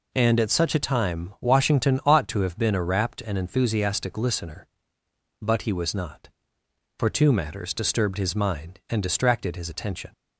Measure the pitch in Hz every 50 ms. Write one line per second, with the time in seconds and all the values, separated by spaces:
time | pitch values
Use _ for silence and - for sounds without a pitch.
0 | _ _ _ 131 120 117 117 113 110 110 - - 170 156 - 151 - - 135 123
1 | 104 90 85 85 85 92 - _ - 120 127 135 - - 151 135 - 139 131 135
2 | - 143 151 151 113 - - 104 95 90 85 98 117 110 101 92 87 87 92 98
3 | 113 - - - - 113 101 95 92 90 - 131 131 113 113 107 101 101 95 -
4 | - 92 - 107 117 127 - - 101 82 78 92 - _ _ _ _ _ _ _
5 | _ _ _ _ _ _ _ _ 107 104 113 113 - 113 98 87 85 85 - 98
6 | 90 82 - _ - - _ _ _ _ _ _ _ _ _ _ _ _ _ -
7 | 120 110 - - 147 151 123 98 80 78 - - 98 - - - 107 - - 120
8 | 107 101 92 98 98 85 85 104 104 98 87 73 78 85 92 - _ _ 120 107
9 | 92 92 - - 135 123 117 - - 92 80 87 85 85 87 - - 104 92 -
10 | - - _ _ _ _ _